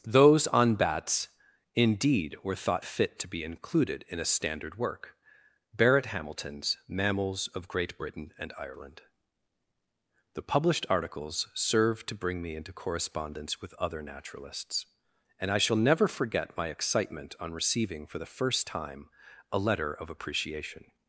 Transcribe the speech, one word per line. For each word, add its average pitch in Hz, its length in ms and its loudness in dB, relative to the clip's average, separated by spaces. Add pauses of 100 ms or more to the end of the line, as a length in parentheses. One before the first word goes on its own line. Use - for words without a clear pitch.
Those 143 440 10
on 117 280 6
Bats 82 520 0 (480)
indeed 110 680 2
were 95 120 -2
thought - 300 0
fit - 340 -2
to - 100 -10
be 82 160 -6
included 82 640 -2
in 85 100 -6
a 82 60 -4
standard 78 540 -4
work - 360 -6 (600)
Barrett 127 320 6
Hamilton's 76 720 -6 (100)
Mammals 98 600 0
of 90 200 -10
Great 90 300 -4
Britain 76 400 -10
and 80 200 -10
Ireland. 71 440 -12 (1300)
The 78 80 -8
published 156 460 0
articles 80 680 -2
served 110 540 0
to 107 60 -8
bring 90 260 -4
me 82 160 -6
into 78 160 -12
correspondence 76 880 -6
with - 140 -14
other 82 280 -4
naturalists, 69 840 -10 (520)
and 92 120 -4
I 104 80 2
shall 110 180 2
never 151 320 4
forget 104 480 -2
my 85 120 -2
excitement 80 680 -4
on 82 140 -8
receiving 80 540 -4
for - 120 -10
the 80 80 -6
first - 400 -2
time 71 440 -10 (420)
a 101 60 2
letter 98 340 0
of 80 160 -8
appreciation. - 840 -8 (180)